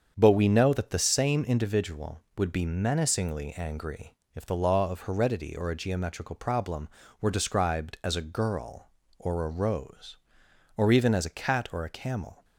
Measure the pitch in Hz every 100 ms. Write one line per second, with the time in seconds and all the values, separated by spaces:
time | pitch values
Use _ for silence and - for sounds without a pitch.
0 | _ - 107 101 104 107 135 135 - 90
1 | - - 139 147 127 120 107 107 95 76
2 | 76 76 _ - 95 90 85 85 107 147
3 | 156 - 90 76 73 - 82 76 80 -
4 | - _ _ - - 90 90 95 92 90
5 | - 95 123 101 71 - 87 82 95 92
6 | 87 - - 85 - 123 95 80 80 -
7 | - _ 107 101 - 104 87 80 78 -
8 | 90 87 78 87 110 90 60 - - _
9 | _ _ 87 85 80 82 104 90 67 -
10 | - - _ _ _ _ _ - 107 127
11 | 120 104 82 - - 131 - 90 80 -
12 | 127 123 73 - _